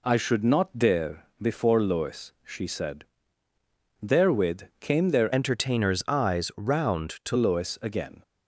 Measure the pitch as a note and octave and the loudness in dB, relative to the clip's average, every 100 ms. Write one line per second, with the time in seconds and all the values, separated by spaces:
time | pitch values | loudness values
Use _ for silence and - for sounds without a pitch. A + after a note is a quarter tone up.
0 | B2+ A#2+ - A2+ A#2 D3 F#3 A#2 A#2 F2 | 0 0 2 2 4 2 0 2 2 4
1 | D#2 D#2 _ _ A2+ - A#2 A2+ G2+ E2+ | 0 -8 _ _ -6 0 2 4 2 0
2 | D2 - - _ - - F2+ - D#2 D2 | -2 -8 -20 _ -18 -10 -8 -6 -8 -8
3 | - _ _ _ _ _ _ _ _ _ | -18 _ _ _ _ _ _ _ _ _
4 | G#2 D3 F#3+ A#2 F2+ F2+ - _ - D3+ | 0 2 4 2 0 -2 -12 _ -2 0
5 | F#3 C3+ A2 C3 C3+ A#2+ C3+ A#2+ G2 F#2 | 2 2 2 0 -2 -2 -2 0 0 0
6 | - C#3+ A2 F2 E2+ - G#2 D3+ C#3 F2 | -2 0 0 0 -4 -6 -2 0 0 -2
7 | D#2+ - - B2 A2+ F2 F2 - A2+ G2+ | -4 -10 -4 0 2 0 -4 -8 -6 -6
8 | C#2+ E2 _ _ | -8 -14 _ _